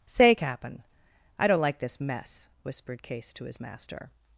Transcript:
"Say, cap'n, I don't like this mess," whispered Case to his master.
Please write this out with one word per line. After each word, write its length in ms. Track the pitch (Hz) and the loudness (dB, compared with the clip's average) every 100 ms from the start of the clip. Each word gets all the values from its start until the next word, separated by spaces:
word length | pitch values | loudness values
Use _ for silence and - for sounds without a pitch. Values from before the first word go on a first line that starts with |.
| - | -2
"Say, 260 | - 240 | 8 8
cap'n, 520 | 226 147 123 120 - - _ _ _ _ - | 8 0 -6 -12 -14 -20 _ _ _ _ 0
I 120 | 202 | 2
don't 120 | 175 | 4
like 200 | 147 143 | 2 0
this 180 | 123 - | -6 -4
mess," 480 | 139 123 - - - _ | -6 -6 -6 -6 -8 _
whispered 400 | 135 135 - 123 | -8 -8 -10 -14
Case 300 | - 117 - | -10 -8 -8
to 120 | - | -10
his 140 | 123 - | -10 -10
master. 520 | 120 98 - - - _ _ | -10 -8 -8 -8 -14 _ _